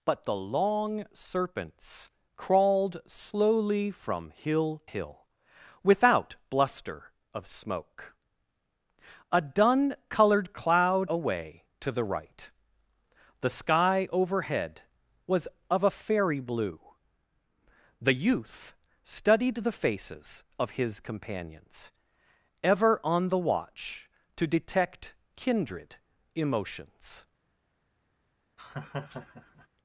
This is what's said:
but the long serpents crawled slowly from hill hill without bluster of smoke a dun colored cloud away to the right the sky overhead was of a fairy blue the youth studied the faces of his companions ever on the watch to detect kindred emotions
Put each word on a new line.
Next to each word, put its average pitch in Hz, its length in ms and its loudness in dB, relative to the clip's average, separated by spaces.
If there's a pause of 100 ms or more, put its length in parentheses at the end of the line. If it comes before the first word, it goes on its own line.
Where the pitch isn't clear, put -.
but 147 200 -2
the 110 120 -2
long 208 760 -4
serpents - 960 -8 (260)
crawled 196 680 2
slowly 208 880 0
from 85 400 -6
hill 156 540 -2
hill 80 420 -8 (560)
without 196 540 4 (120)
bluster 131 640 -2 (220)
of 101 120 -8
smoke - 680 -10 (1160)
a 175 120 4
dun 247 520 4 (140)
colored 208 440 4
cloud 180 580 2
away 101 560 -4 (140)
to 135 120 -4
the 120 120 -2
right 87 480 -6 (920)
the 127 80 0
sky 180 600 2
overhead 165 680 -2 (440)
was 185 220 0 (240)
of 180 120 2
a 196 80 4
fairy 196 480 0
blue 113 400 -4 (1200)
the 131 140 4
youth 143 600 -2 (280)
studied 220 520 2
the 226 160 -2
faces - 720 -6 (160)
of 123 120 -2
his 117 280 -4
companions 90 920 -12 (720)
ever 202 400 4
on 175 260 0
the 185 100 2
watch - 680 -4 (260)
to 170 100 0
detect - 680 -2 (200)
kindred 117 600 -4 (400)
emotions - 920 -4 (2500)